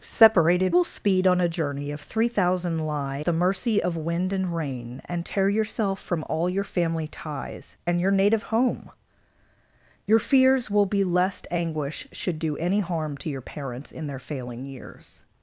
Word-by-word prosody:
Separated 185 -4 +5
will 175 0 +4
speed 190 -2 +2
on 180 -1 +4
a 175 -1 +3
journey 145 -4 -3
of 145 - -6
three 225 +8 0
thousand 175 -6 0
li 140 -1 -3
the 175 - +1
mercy 190 +6 +1
of 180 -1 -1
wind 170 +4 -1
and 190 -2 -1
rain, 130 -6 -5
and 175 -1 -4
tear 195 -1 +1
yourself 205 -2 0
from 165 -3 -3
all 165 +3 0
your 195 +2 -1
family 165 -4 -1
ties 150 -2 -8
and 175 0 +2
your 190 +2 +2
native 205 +3 +3
home! 235 +3 0 1.1
Your 220 +1 +5
fears 260 -1 +4
will 205 0 +4
be 200 0 +1
lest 180 +1 0
anguish 160 -4 -3
should 170 -4 -3
do 155 -3 -2
any 180 +5 +1
harm 160 -5 -3
to 160 - -4
your 135 -3 -4
parents 135 0 -8
in 155 - -6
their 135 -2 -5
failing 125 -2 -7
years! 135 -2 -11
175 Hz, 175 wpm, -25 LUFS, 155-195 Hz, 1.1 s, Separated